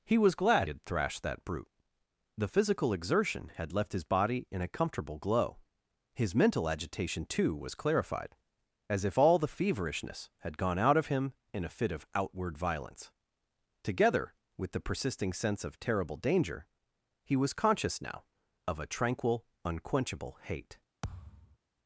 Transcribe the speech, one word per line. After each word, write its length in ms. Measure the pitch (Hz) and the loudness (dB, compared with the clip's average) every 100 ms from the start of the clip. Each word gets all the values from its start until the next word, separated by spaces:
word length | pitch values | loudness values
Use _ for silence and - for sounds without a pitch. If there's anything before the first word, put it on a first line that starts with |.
He 140 | - 226 | 2 6
was 180 | 202 | 6
glad 340 | - 196 233 92 | 6 4 4 2
had 160 | 73 | -4
thrashed 400 | - 85 71 - | -2 0 0 -2
that 220 | 80 62 | -4 -4
brute. 240 | - 78 - _ _ _ _ _ _ - | -4 -6 -6 _ _ _ _ _ _ -4
The 120 | 104 | 2
physical 440 | 190 208 196 135 | 2 2 2 2
exertion 580 | 92 85 180 214 - 85 - | 0 2 2 2 -4 -8 -8
had 160 | 80 | -2
left 200 | 92 107 | -2 0
his 120 | 95 | -4
body 420 | 80 95 104 123 - | 2 2 2 0 -4
in 100 | 95 | -4
a 80 | 90 | -4
comfortable 480 | - 165 - 76 78 | -2 -2 -2 -6 -6
glow. 400 | 95 113 98 - _ _ _ _ _ | 0 2 0 -4 _ _ _ _ _
His 220 | - 110 | -4 0
mental 340 | 104 220 135 80 | 4 4 4 0
agitation 560 | 78 82 - 87 - | -2 -4 -4 -4 -4
too 300 | 80 - 175 | -4 0 0
was 200 | 76 71 | 0 -6
clarified 540 | - 151 151 95 - - - _ _ _ _ _ | -4 0 0 0 -6 -8 -16 _ _ _ _ _
as 140 | 101 | 0
if 160 | 98 131 | 0 4
all 180 | 151 170 | 6 6
the 120 | 151 | 2
feverishness 800 | - 196 127 80 73 - - - _ | 0 0 0 -2 -4 -8 -12 -16 _
had 180 | 85 73 | -10 -2
gone 220 | 92 90 | 0 2
out 180 | 117 151 | 4 4
of 100 | 147 | 2
him 260 | 139 135 - _ | -2 -2 -8 _
in 120 | 104 | -6
a 40 | 82 | -6
fit 220 | - 110 | -2 -2
of 160 | 78 - | -2 -4
outward 420 | 98 98 92 90 76 | -2 -2 -4 -6 -2
violence. 540 | 87 76 65 - - _ _ _ _ _ _ _ | -2 -2 -8 -14 -20 _ _ _ _ _ _ _
Together 500 | - 95 220 123 64 _ _ - | -6 2 2 2 -4 _ _ -8
with 140 | 92 | -4
the 80 | 92 | -4
persisting 540 | - 98 90 - 92 | -4 -2 -4 -2 -4
sense 320 | - 110 101 | 0 -2 -2
of 120 | 78 - | -6 -6
terrible 380 | - 107 80 76 | -2 0 -2 -4
danger 500 | 123 185 87 69 - _ _ _ _ _ | 0 0 0 -4 -14 _ _ _ _ _
he 120 | _ 135 | _ 0
was 160 | 139 | 0
conscious 480 | - 220 220 92 - | 2 2 2 0 -4
now 220 | 69 - _ _ _ _ - | -10 -12 _ _ _ _ -6
of 100 | 78 | -6
a 80 | 73 | -6
tranquil, 580 | - 120 123 117 117 _ _ | -2 0 0 0 -2 _ _
unquenchable 760 | 85 82 - 139 123 78 64 - | -4 -4 -2 0 0 -6 -8 -12
hate. 360 | - 76 - - _ _ - - - - - _ _ _ | -8 -8 -8 -20 _ _ -8 -8 -16 -20 -20 _ _ _